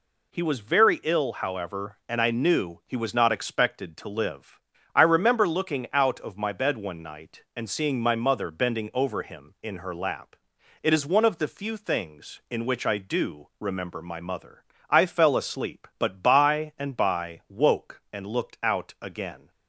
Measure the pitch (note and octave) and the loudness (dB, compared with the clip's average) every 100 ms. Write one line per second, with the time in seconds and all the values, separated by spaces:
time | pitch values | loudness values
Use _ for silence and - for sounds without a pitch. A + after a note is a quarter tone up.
0 | _ _ _ - E3+ C3 G2+ F3+ A3 E3+ | _ _ _ -4 -2 -2 0 4 4 4
1 | D3+ E3 C3 - G2 F#2 E2+ G2 G2+ - | 0 2 0 -2 -4 -4 -6 -6 -8 -12
2 | - A#2 A#2 A#2 D#3 D#3 F2 E2+ _ B2+ | -6 0 0 2 2 2 0 -8 _ -6
3 | A2+ A#2+ A#2 A2 - - B2 - F2+ D#2+ | -2 4 4 2 -4 0 0 0 -12 -10
4 | G#2+ G#2 G2+ C#2 _ _ _ _ _ - | -8 -2 -2 -4 _ _ _ _ _ 4
5 | E3 E3 G#3+ A#3+ F#3+ E3 F#3 C#3 A#2+ C#3+ | 6 6 4 4 2 0 -2 -6 -2 2
6 | C3+ A#2+ A#2 G2 G#2 G2 C3+ B2 G2 E2 | 2 0 -10 -4 -4 0 -2 -2 -6 -8
7 | D#2+ D2+ D#2+ - _ - A2+ - D3+ C3 | -10 -14 -18 -20 _ -10 -8 -4 -2 0
8 | A#2 A#2 B2 B2 F2+ D#2+ B2 A2+ G#2+ B2+ | 0 0 0 0 -4 -2 -2 -2 -4 -2
9 | C3+ G#2 - D#2+ C#2 _ A2 F#2 F#2 E2+ | -2 -2 -6 -14 -16 _ -10 -8 -8 -6
10 | F#2+ D#2 - _ _ _ _ _ D#3 D#3 | -6 -6 -12 _ _ _ _ _ 0 0
11 | C#3 G3 A3+ F#3 D3+ - G#3 A3 - C#3 | 2 2 2 0 -6 -6 -10 -8 -4 -4
12 | E2 D2+ - - _ A#2 A#2 B2 A#2+ G#2+ | -4 -14 -18 -20 _ -6 -4 -2 -2 -2
13 | G2 F3 B2 D2 D2+ _ G#2 F#2+ F2+ E2+ | -4 -4 -4 -6 -20 _ -4 -4 -6 -10
14 | F2 E2 F2 F2+ - - _ _ _ D#3 | -10 -10 -8 -8 -10 -20 _ _ _ 2
15 | F3+ - D#3 B2+ - C3+ A2+ - - _ | 4 4 4 4 -2 -6 -6 -8 -20 _
16 | A2 F#2+ B2 C#3 D3 D3+ D#3 - C#3+ B2 | -4 0 4 6 4 0 -6 -6 -6 0
17 | G2+ F2 E2+ E2 _ G2+ C#3+ F#2+ _ - | 0 0 -4 -12 _ 4 4 4 _ -20
18 | _ G#2 G2 A#2+ A#2 - A2+ G2 - - | _ -10 -4 -4 -6 -4 -2 -2 -4 -14
19 | G2+ F2+ F#2 C2+ D2 _ | -12 -8 -8 -8 -20 _